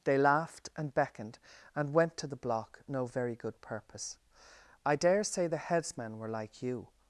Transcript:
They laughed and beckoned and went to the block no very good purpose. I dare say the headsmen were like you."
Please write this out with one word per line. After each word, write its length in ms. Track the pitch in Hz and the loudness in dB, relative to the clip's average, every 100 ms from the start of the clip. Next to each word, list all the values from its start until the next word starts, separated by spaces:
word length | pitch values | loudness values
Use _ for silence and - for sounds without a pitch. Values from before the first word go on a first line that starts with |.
They 140 | - 139 | 4 6
laughed 520 | 139 147 165 - - | 6 4 0 -10 -14
and 180 | - 151 | -8 -2
beckoned 440 | 151 139 - 110 - - - - | 0 0 -4 -12 -14 -20 -20 -10
and 180 | - 147 | -4 2
went 240 | 151 165 - | 4 4 0
to 100 | 143 | -8
the 80 | |
block 460 | 143 127 113 107 - - | -6 -2 -2 -4 -18 -6
no 180 | 135 123 | -4 -2
very 300 | 127 123 117 | -2 -2 -4
good 240 | 113 - | -8 -8
purpose. 560 | - 110 - - - - _ _ - - - - | -10 -10 -10 -12 -12 -12 _ _ -20 -20 -20 -6
I 100 | 147 | 0
dare 300 | 147 175 196 | 4 4 4
say 240 | 208 - 170 | 2 -2 0
the 100 | 156 | -2
headsmen 600 | - 170 160 - 113 110 | 0 0 0 -8 -8 -6
were 120 | 110 | -6
like 320 | 110 110 - | -6 -8 -6
you." 280 | 127 123 95 _ | -4 -4 -8 _